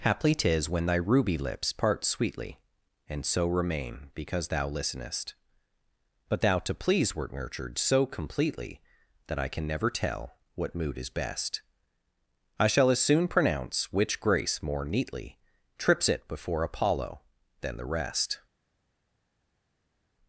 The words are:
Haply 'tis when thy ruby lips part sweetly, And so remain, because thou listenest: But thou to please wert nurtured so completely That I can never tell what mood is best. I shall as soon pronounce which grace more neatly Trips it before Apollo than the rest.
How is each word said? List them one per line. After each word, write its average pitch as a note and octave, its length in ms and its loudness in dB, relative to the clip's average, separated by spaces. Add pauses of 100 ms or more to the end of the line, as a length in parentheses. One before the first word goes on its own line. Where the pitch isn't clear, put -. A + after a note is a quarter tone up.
Haply C3+ 320 2
'tis D#2+ 340 2
when E2+ 200 0
thy F2 80 4
ruby F#2+ 420 4
lips C2+ 340 -4
part - 320 0
sweetly, - 540 -2 (500)
And D2 160 -4
so F2 220 0
remain, D2+ 720 -2
because E2 320 -4
thou C#2+ 200 -2
listenest: C#2 680 -6 (920)
But G2+ 140 0
thou F#2+ 160 4
to - 160 -2
please F3+ 420 2
wert - 160 -4
nurtured B1+ 460 -6
so C3+ 300 4
completely - 760 -4 (460)
That D2 100 -2
I C2+ 100 -2
can D#2 200 -4
never D#2 240 0
tell A1+ 420 -4 (220)
what - 180 -4
mood D2+ 240 -2
is B1+ 140 -8
best. - 500 -6 (1000)
I G#2 60 6
shall C3 240 6
as B2+ 100 4
soon D#3+ 280 4
pronounce E2+ 680 0
which G2 260 2
grace F#2 440 0
more C#2+ 220 -2
neatly D2 520 -4 (400)
Trips - 320 4
it - 180 0
before D#2+ 360 -2
Apollo D#2+ 580 0 (400)
than B1 160 -4
the A#1+ 80 -6
rest. - 560 -4 (1900)